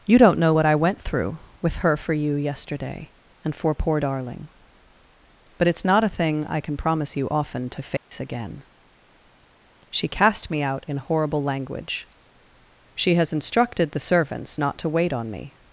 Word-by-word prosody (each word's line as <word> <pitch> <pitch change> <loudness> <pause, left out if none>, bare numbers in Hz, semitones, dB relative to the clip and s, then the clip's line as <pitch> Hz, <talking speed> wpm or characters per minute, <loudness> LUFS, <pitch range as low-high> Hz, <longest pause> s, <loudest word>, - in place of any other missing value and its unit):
You 230 +4 +9
don't 235 -7 +8
know 160 -1 +5
what 155 0 +4
I 155 0 +6
went 170 +6 +1
through 160 - -3 0.2
with 170 - -1
her 160 -4 +3
for 160 - -3
you 150 -1 0
yesterday 145 +1 -5 0.3
and 155 - -3
for 155 0 -1
poor 155 0 0
darling; 135 -4 -4 1.1
but 175 - +4
it's 175 +3 +1
not 200 +4 +5
a 215 - +2
thing 155 -4 -1
I 155 - -1
can 150 0 -6
promise 155 -1 -1
you 135 -2 -1
often 145 -4 -3
to - - -7
face - - -7
again. - - -9 1.3
She - - 0
cast 210 0 +3
me 150 -3 -1
out 135 -1 -3
in 145 -2 -5
horrible 150 +1 -1
language 135 -2 -5 0.9
she 180 - +4
has 165 -2 +2
instructed 170 0 +2
the 150 - -3
servants 165 0 +1
not 140 -1 -1
to 165 - -1
wait 165 +1 +1
on 115 -4 -4
me." 100 - -12
155 Hz, 175 wpm, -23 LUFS, 145-170 Hz, 1.3 s, You